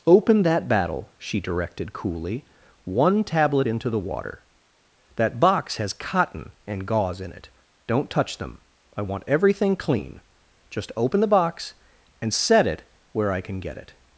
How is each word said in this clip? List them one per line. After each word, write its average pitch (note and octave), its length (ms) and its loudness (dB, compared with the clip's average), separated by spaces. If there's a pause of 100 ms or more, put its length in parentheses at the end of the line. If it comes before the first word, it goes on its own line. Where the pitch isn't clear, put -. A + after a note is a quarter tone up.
"Open G#3 340 8
that E3 260 2
battle," F2+ 520 0
she - 200 -4
directed F2 540 -4
coolly. F2 520 -6 (400)
"One D#3+ 380 2
tablet D3 440 2
into A2+ 240 -2
the A2 100 -2
water. - 460 -8 (720)
That A#2 220 0
box - 380 2
has G#2 140 -4
cotton - 640 -4 (120)
and G2 220 -8
gauze G2 320 -2
in F#2 140 -10
it... - 160 -18 (380)
don't B2 220 0
touch - 280 -2
them! C2 240 -12 (340)
I G#2 60 -6
want G2 260 -6
everything G3 480 2
clean; G#2 460 -4 (480)
just - 260 -8
open B2 240 0
the A3 80 2
box F#3 460 0 (480)
and A2+ 120 -2
set A3 340 4
it D#2+ 160 -4 (280)
where G#2+ 200 0
I F#2 100 -2
can F#2+ 180 -8
get E2+ 180 -10
it." - 180 -20 (240)